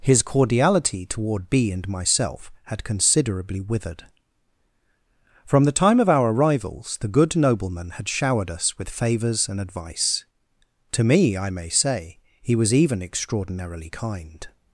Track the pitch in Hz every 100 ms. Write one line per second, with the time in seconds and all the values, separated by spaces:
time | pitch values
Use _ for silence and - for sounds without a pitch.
0 | - 127 - 135 123 120 160 196 - 95
1 | 90 - 110 104 87 135 110 92 92 95
2 | 90 - 113 - - - - 107 - 101
3 | - 156 123 92 92 95 95 113 90 80
4 | - _ _ _ _ _ _ _ _ _
5 | _ _ _ _ - 139 143 - 190 240
6 | 202 147 117 113 156 143 87 - - -
7 | 107 117 160 170 143 110 95 87 87 -
8 | 98 - 139 120 87 85 - - - -
9 | 117 117 117 110 - 98 95 90 82 -
10 | - - - _ _ _ _ _ _ -
11 | 113 165 156 95 98 90 82 - 139 120
12 | 82 - _ _ - 117 110 131 160 104
13 | 90 - - 110 92 92 87 85 80 -
14 | 113 98 80 80 - _ _